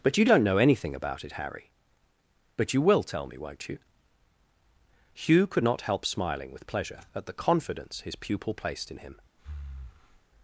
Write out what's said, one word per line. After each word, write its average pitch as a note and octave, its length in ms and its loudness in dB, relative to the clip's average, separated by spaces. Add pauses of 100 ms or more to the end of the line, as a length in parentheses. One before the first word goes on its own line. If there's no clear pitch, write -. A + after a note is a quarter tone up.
"But C#3+ 140 2
you A3 80 6
don't G#3 180 6
know F#2+ 140 4
anything G#2+ 380 4
about C#2 280 -6
it, D2 100 -14
Harry." - 380 -10 (840)
"But A2+ 160 0
you C3 80 4
will E3 220 4
tell D2 240 -6
me, B1 100 -16
won't D2 320 -12
you?" - 100 -8 (1300)
Hugh F3 340 4
could D3 160 0
not A#2+ 200 2
help - 240 -2
smiling C#2+ 460 -4
with C2+ 140 -16
pleasure - 360 -6 (120)
at G2+ 120 -8
the - 80 -12
confidence - 680 -2
his F#2 140 -8
pupil G#2+ 380 -4
placed - 360 -8
in D#2+ 80 -12
him. C#2 220 -16 (1200)